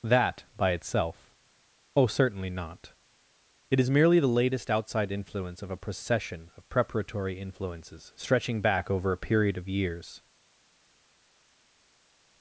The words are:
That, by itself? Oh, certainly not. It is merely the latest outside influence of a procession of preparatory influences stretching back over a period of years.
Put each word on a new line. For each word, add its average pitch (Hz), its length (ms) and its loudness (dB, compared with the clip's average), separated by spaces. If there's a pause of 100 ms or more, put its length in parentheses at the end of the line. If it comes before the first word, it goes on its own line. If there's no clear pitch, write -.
That, 113 420 2 (120)
by 98 140 2
itself? 87 640 -4 (600)
Oh, 131 120 6
certainly 101 420 0
not. 90 440 -10 (760)
It 131 120 2
is 127 80 2
merely 165 300 6
the 139 80 4
latest 123 420 0
outside 110 420 0
influence 95 500 -6
of 92 80 -10
a 92 80 -6
procession 92 800 -4
of - 140 -20
preparatory 101 680 -2
influences 90 800 -10
stretching 120 460 0
back 95 280 0
over 95 220 2
a 90 60 0
period 104 400 2
of 90 100 -8
years. 90 540 -4 (2250)